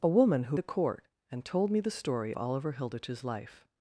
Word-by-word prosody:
"A - - +7
woman 185 - +7
who 145 +3 -1
the - - 0
Court 180 -1 -1 0.2
and 125 -1 -8
told 190 +3 +2
me 215 0 +4
the 220 +1 -1
story 115 - -2
Oliver 135 +5 -2
Hilditch's 125 -1 -6
life." 115 -4 -7
135 Hz, 205 wpm, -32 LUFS, 125-185 Hz, 0.2 s, A